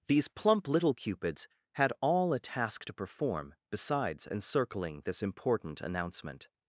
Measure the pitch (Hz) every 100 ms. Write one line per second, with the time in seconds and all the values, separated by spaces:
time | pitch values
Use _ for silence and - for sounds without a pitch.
0 | - 147 - - 208 214 139 156 165 123
1 | - 90 85 78 - _ _ - 135 -
2 | 139 180 180 131 - 131 113 - - -
3 | 95 - 143 82 71 - _ 101 - 143
4 | 110 76 - 104 - 143 123 104 87 73
5 | 82 90 101 - 131 113 80 76 82 90
6 | 87 - 78 69 - _